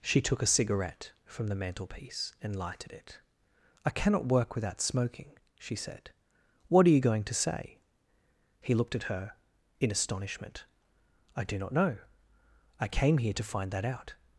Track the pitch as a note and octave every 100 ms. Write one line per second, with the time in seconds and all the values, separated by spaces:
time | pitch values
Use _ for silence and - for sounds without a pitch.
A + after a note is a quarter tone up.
0 | - C#3 - B2+ A2+ - A2+ G2+ F2+ -
1 | - _ - - G#2+ G2 F#2 F2+ F#2 -
2 | - - - _ G#2+ G2 F2 F#2+ - -
3 | - - _ _ _ _ _ _ - -
4 | G3+ G3+ B2+ B2+ A#2 - G#2+ - - B2+
5 | B2 - - - _ _ - A2+ - -
6 | - _ _ _ _ _ _ F3+ F3 C#3+
7 | B2+ A2 G2+ A2+ - - - - _ _
8 | _ _ _ _ _ _ - A#2 A#2 A#2
9 | - F#2 G2 - _ _ _ _ B2+ -
10 | - F#2+ G2 - - - - _ _ _
11 | _ _ _ - G2 G2 F#2+ D3 F#3 G#2+
12 | - _ _ _ _ _ _ _ G#2+ -
13 | C#3 D#3+ A2 G2+ G#2 G2+ F#2+ G2 A2+ B2
14 | - - _